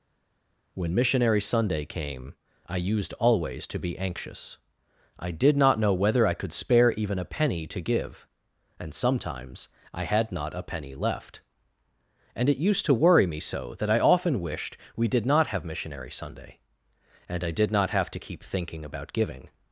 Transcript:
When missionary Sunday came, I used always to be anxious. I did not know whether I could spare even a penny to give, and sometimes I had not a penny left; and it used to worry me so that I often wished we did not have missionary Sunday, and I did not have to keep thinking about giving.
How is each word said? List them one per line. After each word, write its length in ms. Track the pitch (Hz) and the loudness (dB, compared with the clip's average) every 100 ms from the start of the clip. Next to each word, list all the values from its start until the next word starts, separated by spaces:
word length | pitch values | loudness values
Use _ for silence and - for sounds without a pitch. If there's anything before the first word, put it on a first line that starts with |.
| _ _ _ _ _ _ _ | _ _ _ _ _ _ _
When 200 | - 85 | -4 0
missionary 480 | 95 127 127 120 107 | 2 2 4 4 4
Sunday 420 | - 117 107 78 | 2 2 2 0
came, 500 | 73 80 73 65 65 - _ _ - | -2 -6 -6 -6 -12 -16 _ _ -6
I 80 | 92 | -2
used 360 | 90 107 95 | 0 0 -2
always 520 | - 117 107 76 65 - | 2 4 4 0 -6 -6
to 140 | 92 | -4
be 180 | 87 - | -4 -2
anxious. 640 | 95 87 - - - - _ _ _ _ _ - | -4 -4 -10 -12 -14 -16 _ _ _ _ _ -8
I 140 | 90 | -6
did 240 | 80 131 139 | 2 4 6
not 240 | 135 110 | 4 4
know 120 | 104 | 2
whether 360 | 92 104 120 104 | 4 2 4 2
I 60 | |
could 200 | 90 92 | 2 -4
spare 380 | - - 120 120 | -6 2 4 4
even 260 | 110 101 92 | 2 -2 -2
a 60 | |
penny 420 | 90 - 147 87 78 | -4 -2 -2 -2 -4
to 140 | 92 | -6
give, 480 | 82 120 65 - - _ _ _ _ _ | 0 0 -2 -12 -20 _ _ _ _ _
and 160 | 85 | -8
sometimes 760 | - 123 131 - 64 64 65 - _ - | -2 0 0 -2 -8 -10 -12 -14 _ -12
I 100 | 85 | -8
had 260 | 87 107 117 | 0 0 0
not 240 | 85 76 | -4 -4
a 80 | 82 | -6
penny 320 | - 82 69 | -6 -8 -8
left; 460 | 67 107 71 - - _ _ _ _ _ _ _ _ _ - | -4 -2 -2 -10 -20 _ _ _ _ _ _ _ _ _ -2
and 140 | 127 | 0
it 80 | 143 | 2
used 260 | 180 208 | 2 2
to 180 | - 117 | 2 4
worry 240 | 165 160 92 | 6 6 4
me 140 | 76 | 0
so 360 | - 78 65 62 | -4 -4 -6 -4
that 140 | 104 | 0
I 120 | 110 | 4
often 400 | 123 175 175 117 | 4 4 2 -2
wished 340 | 85 73 - - - | -2 -6 -8 -14 -14
we 140 | - 113 | -2 2
did 180 | 120 110 | 2 2
not 220 | 151 147 | 2 2
have 160 | 95 | -2
missionary 480 | 78 78 - 69 65 | -4 -8 -8 -10 -8
Sunday, 480 | - 73 65 64 - _ _ _ _ _ _ - | -8 -8 -12 -16 -20 _ _ _ _ _ _ -6
and 160 | 87 85 | -2 -2
I 60 | |
did 200 | 82 104 | 2 2
not 200 | 104 95 | 4 2
have 180 | 101 90 | 2 0
to 100 | - | -6
keep 240 | - 85 | -8 -12
thinking 400 | - 95 85 82 | -4 -4 -4 -8
about 300 | 76 73 73 | -8 -8 -6
giving. 340 | - 95 67 - _ _ | -2 -2 -4 -16 _ _